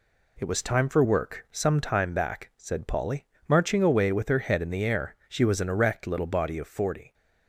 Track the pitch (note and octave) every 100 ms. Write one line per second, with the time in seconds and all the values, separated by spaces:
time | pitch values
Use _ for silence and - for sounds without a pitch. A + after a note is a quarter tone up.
0 | _ _ _ - G2+ F#2+ - B2 C3 D#3
1 | A#2+ G2 A#1+ - - - D#3 D3+ - G#2
2 | F2+ F2 D#2 - - _ - E2+ - D2
3 | C2+ C#3 _ _ - D#3 E3+ G3+ F#3+ A#2
4 | G2 G2 - C3 - F2+ E2+ F#2 A2 G#2+
5 | C2+ _ _ - A#2 G2 F#2 F#2+ A2+ -
6 | - E2+ E2+ F#2 D#2+ D#2+ C#2+ - G2 D2
7 | - _ _ _